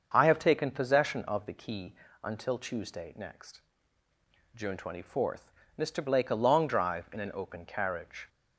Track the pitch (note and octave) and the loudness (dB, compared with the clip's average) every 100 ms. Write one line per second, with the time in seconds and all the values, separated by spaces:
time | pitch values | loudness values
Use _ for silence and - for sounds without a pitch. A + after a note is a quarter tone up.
0 | _ A#2 D3+ D#3 E3+ D3 C#3 - B2+ C#3 | _ 6 6 6 4 4 0 -4 4 4
1 | D3 B2 - G#2 G2+ F2+ - G#2 F2+ - | 4 -4 -4 -4 -6 -14 -10 -8 -10 -16
2 | - _ G2 G#2+ - A#2+ - A#2+ F#2 - | -20 _ -10 -6 -4 -4 -4 -6 -6 -10
3 | E2 G#2 F#2+ - - - _ _ _ _ | -12 -12 -14 -14 -20 -20 _ _ _ _
4 | _ _ _ _ _ A#2 G#2 F#2 - F2+ | _ _ _ _ _ -8 -6 -6 -8 -10
5 | - C#3+ G2 - _ _ _ - D#3 - | -8 -2 -2 -4 _ _ _ -8 -6 -4
6 | C#3 C3 A#2+ A2 A#2+ D#3 D3+ A#2 F2+ E2+ | 0 0 2 2 4 4 4 2 0 -2
7 | - A2 G2+ F#2 F#2 F2+ E2+ - F#2+ F2 | -8 -8 -8 -8 -10 -12 -10 -4 -4 -4
8 | E2+ - - _ _ | -10 -18 -18 _ _